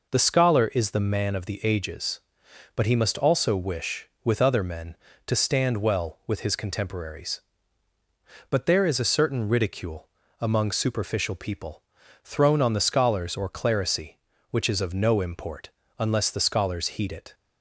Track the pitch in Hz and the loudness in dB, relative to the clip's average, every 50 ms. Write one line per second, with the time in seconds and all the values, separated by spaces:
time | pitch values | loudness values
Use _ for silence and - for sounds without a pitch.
0 | _ _ - 127 - - - 170 170 175 165 135 113 110 - 127 110 - - 107 | _ _ 0 0 0 4 4 6 6 8 6 6 4 2 2 0 -2 0 0 0
1 | 101 101 104 101 101 101 98 95 92 - 98 - - 110 110 104 95 92 82 - | 0 2 0 0 0 0 -2 -4 -4 -6 -8 -2 0 2 2 2 0 -4 -8 -6
2 | - - - - _ _ _ _ _ - - - - - _ - 104 104 123 117 | -8 -8 -8 -10 _ _ _ _ _ -20 -20 -20 -20 -8 _ -2 0 2 2 2
3 | 113 - - - 139 147 170 160 - - 104 95 87 95 87 80 - - - - | 2 0 0 0 2 2 2 2 0 0 0 0 -2 -4 -6 -6 -6 -8 -8 -10
4 | - _ _ _ _ 120 110 - 123 135 123 110 92 90 85 82 82 82 82 _ | -12 _ _ _ _ 0 2 4 2 2 2 2 -2 -2 -6 -8 -10 -12 -14 _
5 | _ - - _ _ - 127 - - - 143 131 131 127 117 104 101 110 101 90 | _ -20 -20 _ _ -2 -2 -2 0 0 0 0 2 0 0 0 2 2 2 0
6 | 85 80 - _ _ - 110 - - 107 - - - 101 - - 101 90 - 90 | -2 -4 -8 _ _ -4 -4 -2 -2 -4 -4 -4 -6 -6 -4 -4 -6 -4 -6 -8
7 | 82 78 78 76 - - - - _ _ _ _ _ _ _ _ _ _ _ _ | -8 -10 -12 -12 -10 -10 -10 -10 _ _ _ _ _ _ _ _ _ _ _ _
8 | _ _ _ _ _ _ - - - _ - 131 - - 175 196 196 170 131 - | _ _ _ _ _ _ -20 -20 -6 _ -2 0 2 4 4 4 4 2 0 0
9 | 123 - - - 151 135 139 127 110 101 113 120 113 95 - - - 85 78 78 | 0 0 2 2 2 2 0 -2 0 2 2 2 2 0 -2 -8 -10 -8 -10 -10
10 | - _ _ _ _ _ _ _ 120 110 110 107 107 107 - - - 131 - 117 | -16 _ _ _ _ _ _ _ -2 0 2 2 2 0 -2 0 -2 -2 -2 -2
11 | 98 - - 107 - - 95 - - 107 101 - - 82 - - _ _ _ _ | -4 -2 -2 -2 -2 -4 -6 -6 -6 -8 -6 -6 -8 -12 -12 -14 _ _ _ _
12 | _ - - _ _ - - - 143 143 151 151 135 117 110 101 - - - 135 | _ -20 -20 _ _ -8 0 4 4 4 4 4 2 2 2 2 0 2 2 2
13 | 127 120 107 95 87 85 - 98 98 92 - - - 120 113 101 95 92 - - | 2 2 2 0 -2 -4 -4 -6 -6 -6 -6 -2 0 0 2 2 0 -2 -4 -4
14 | 78 73 - _ _ _ _ _ _ _ - 117 - - 104 92 98 87 87 95 | -6 -12 -16 _ _ _ _ _ _ _ -2 0 0 0 0 0 -2 -2 0 2
15 | 104 113 113 104 92 87 85 - - 85 78 - - - _ _ _ _ _ - | 4 4 4 2 0 -2 -6 -8 -8 -8 -10 -10 -14 -20 _ _ _ _ _ -4
16 | 117 110 107 107 101 - - 101 - - - 110 101 95 90 85 - - - - | 0 0 2 0 0 -2 -2 -2 -2 0 2 2 0 2 -2 -4 -6 -6 -4 -4
17 | 107 90 82 - _ - - _ _ _ _ _ | -4 -4 -4 -10 _ -20 -20 _ _ _ _ _